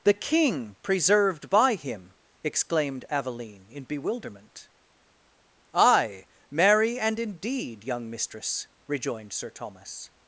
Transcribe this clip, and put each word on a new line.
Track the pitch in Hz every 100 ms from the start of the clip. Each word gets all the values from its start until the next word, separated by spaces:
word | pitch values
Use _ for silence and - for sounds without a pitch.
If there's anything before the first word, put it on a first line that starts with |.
"The | 202
King | 202 - 320 302 156 110 -
preserved | - 190 147 208 202 160 -
by | 202 254
him!" | 202 139 104 92 _ _ _
exclaimed | 151 - - 165 147 131 -
Aveline, | 143 131 120 113 101 98
in | 139
bewilderment. | 131 147 151 233 139 101 104 - - _ _ _ _ _ _ _ _ _ _
"Ay, | 170 233 214 117 95 - _ _
marry | 151 190 214 226 240
and | 220 220
indeed, | 226 175 220 269 147 110
young | 113 120 117
mistress," | 113 - 143 - - - _ -
rejoined | 143 143 113 104
Sir | - 117
Thomas. | - 113 95 95 - - _